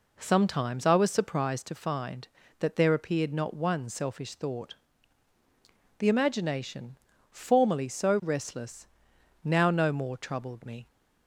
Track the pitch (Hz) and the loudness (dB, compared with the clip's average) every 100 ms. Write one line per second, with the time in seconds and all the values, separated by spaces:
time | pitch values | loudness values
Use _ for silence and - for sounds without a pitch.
0 | _ _ - 185 202 151 120 123 160 175 | _ _ 2 4 4 0 -4 0 4 4
1 | 202 - 208 151 135 131 - 156 165 143 | 4 0 -2 -2 -2 -4 -8 -6 -4 -4
2 | 120 127 - _ _ _ 156 - 160 156 | -6 -12 -16 _ _ _ -4 2 4 4
3 | - 165 156 151 156 151 170 165 120 - | 0 -2 0 -2 -6 -2 -2 -2 -6 -6
4 | 139 - 131 - 147 120 113 - _ _ | -6 -6 -14 -8 -6 -6 -10 -20 _ _
5 | _ _ _ _ _ _ _ _ _ _ | _ _ _ _ _ _ _ _ _ _
6 | 208 226 277 226 165 139 131 - 123 131 | 2 4 2 0 -2 -4 -6 -12 -14 -18
7 | _ _ _ - - 254 240 151 131 - | _ _ _ -20 4 4 6 2 -2 0
8 | 196 202 170 147 - - 120 - - _ | 2 2 0 -2 -4 -10 -10 -14 -20 _
9 | _ _ _ _ 151 165 175 170 156 143 | _ _ _ _ 0 4 4 4 2 0
10 | 131 127 - 131 123 120 120 117 117 _ | -4 -8 -6 -6 -6 -12 -12 -14 -16 _
11 | _ _ | _ _